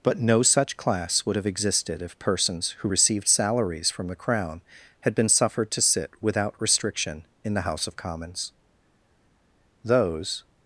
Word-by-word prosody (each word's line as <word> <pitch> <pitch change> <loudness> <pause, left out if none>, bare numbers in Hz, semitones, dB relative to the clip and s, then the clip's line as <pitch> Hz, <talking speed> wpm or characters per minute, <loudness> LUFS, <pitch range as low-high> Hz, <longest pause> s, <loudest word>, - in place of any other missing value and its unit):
But 125 - +1
no 115 -1 +3
such 140 +3 +4
class 90 -8 -1
would 105 - -2
have 105 -1 -4
existed 100 -3 -1
if 85 0 -12
persons 90 -3 -1
who 110 - -4
received 100 +2 +3
salaries 100 -6 +2
from 90 - -9
the 90 - -9
Crown 90 -7 -4 0.4
had - - -1
been 110 -1 0
suffered - - +3
to - - -3
sit - - +4
without 105 -1 -3
restriction 80 -7 0 0.2
in 105 -2 -5
the 95 -4 -3
House 80 -3 -3
of - - -12
Commons. 85 +2 -9 1.3
Those 110 -10 -1
100 Hz, 160 wpm, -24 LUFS, 85-110 Hz, 1.3 s, such